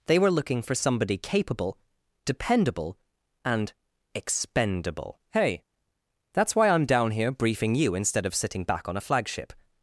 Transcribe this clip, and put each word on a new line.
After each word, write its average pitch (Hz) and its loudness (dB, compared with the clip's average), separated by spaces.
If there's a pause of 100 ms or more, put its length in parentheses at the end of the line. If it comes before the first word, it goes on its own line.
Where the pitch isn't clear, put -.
They 165 4
were 196 4
looking 139 0
for 127 -4
somebody 110 0
capable, 104 -2 (480)
dependable... 131 0 (480)
and... 110 0 (440)
expendable!" 95 -4 (120)
"Hey!" 147 0 (720)
"That's 208 0
why 220 6
I'm 160 4
down 120 2
here 110 0
briefing 113 0
you 131 2
instead 95 -2
of 92 -2
sitting - -4
back 87 -4
on 90 -4
a 98 -4
flagship. - -4 (320)